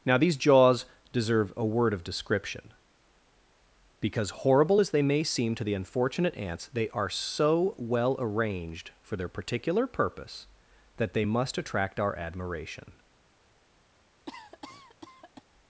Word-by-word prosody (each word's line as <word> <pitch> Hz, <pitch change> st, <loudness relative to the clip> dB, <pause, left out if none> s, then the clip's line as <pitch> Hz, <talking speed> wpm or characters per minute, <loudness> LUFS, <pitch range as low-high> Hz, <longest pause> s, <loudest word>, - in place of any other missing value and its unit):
Now, 125 Hz, -1 st, +6 dB
these 160 Hz, +2 st, +3 dB
jaws 130 Hz, -3 st, +7 dB, 0.3 s
deserve 110 Hz, -4 st, +1 dB
a 120 Hz, -, -1 dB
word 115 Hz, 0 st, +2 dB
of 95 Hz, -4 st, -5 dB
description. -, -, -4 dB, 1.3 s
Because, -, -, -2 dB
horrible 150 Hz, +10 st, +5 dB
as 205 Hz, -, +4 dB
they 150 Hz, -2 st, +3 dB
may 145 Hz, +2 st, +2 dB
seem 120 Hz, -7 st, 0 dB
to 115 Hz, -, -6 dB
the 105 Hz, -1 st, -1 dB
unfortunate 130 Hz, -, -1 dB
ants, 85 Hz, -5 st, -8 dB
they 115 Hz, -5 st, -3 dB
are 100 Hz, -2 st, -2 dB
so 160 Hz, -, +1 dB
well 120 Hz, +2 st, 0 dB
arranged 105 Hz, -8 st, -4 dB
for -, -, -8 dB
their -, -, -6 dB
particular 170 Hz, -, -2 dB
purpose -, -, -5 dB, 0.5 s
that -, -, -3 dB
they 110 Hz, -1 st, +1 dB
must 120 Hz, +5 st, -1 dB
attract 95 Hz, 0 st, -3 dB
our 100 Hz, -1 st, -1 dB
admiration. 90 Hz, +1 st, -10 dB
120 Hz, 125 wpm, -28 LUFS, 105-140 Hz, 1.3 s, jaws